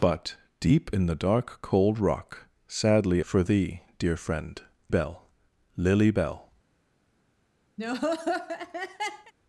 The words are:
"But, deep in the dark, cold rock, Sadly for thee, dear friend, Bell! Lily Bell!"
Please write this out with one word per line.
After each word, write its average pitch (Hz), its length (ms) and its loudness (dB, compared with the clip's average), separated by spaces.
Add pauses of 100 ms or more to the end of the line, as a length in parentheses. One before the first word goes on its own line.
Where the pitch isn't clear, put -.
"But, 85 340 0 (240)
deep 135 320 2
in 92 140 0
the 85 80 0
dark, 101 480 -2
cold 101 380 2
rock, - 460 -2 (220)
Sadly 98 560 2
for 92 260 2
thee, 95 380 0 (140)
dear 82 200 0
friend, 78 440 -8 (260)
Bell! 85 360 -2 (540)
Lily 101 340 4
Bell!" 92 420 -4 (3000)